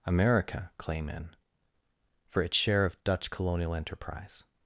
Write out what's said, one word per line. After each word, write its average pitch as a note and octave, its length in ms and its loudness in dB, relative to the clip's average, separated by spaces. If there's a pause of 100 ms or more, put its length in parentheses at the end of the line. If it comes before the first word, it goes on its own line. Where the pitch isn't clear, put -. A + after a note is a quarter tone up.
America F#2 720 2
claim D#2+ 320 -4
in D#2 200 -8 (1000)
for G2 120 0
its D#2+ 160 0
share G2+ 280 4
of - 180 -2
Dutch - 260 0
colonial F2 460 0
enterprise. - 680 -8 (220)